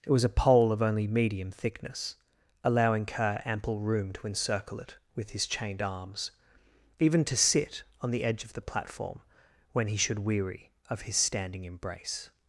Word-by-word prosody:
It - - -3
was 130 -3 +6
a 125 - +5
pole 120 -4 +7
of 110 +1 -1
only 110 -1 +2
medium 105 -4 0
thickness, - - -6 0.5
allowing 115 -3 +4
Kerr 105 -1 -1
ample 110 -1 -3
room 105 -3 -1
to 105 - -9
encircle 100 - -2
it - - -15 0.2
with 110 -4 -7
his 105 -1 0
chained 105 -2 -4
arms, 95 0 -5 0.7
even 160 -1 +5
to 135 - -2
sit 105 - +5 0.2
on 125 - -3
the 120 - -1
edge 115 0 -1
of 110 - -17
the - - -8
platform - - -7 0.5
when 115 -4 +1
he 105 0 -3
should 105 +1 +2
weary 100 -3 -3 0.2
of - - -5
his - - -2
standing 95 -1 +1
embrace. 90 0 -7
110 Hz, 175 wpm, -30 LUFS, 100-115 Hz, 0.7 s, pole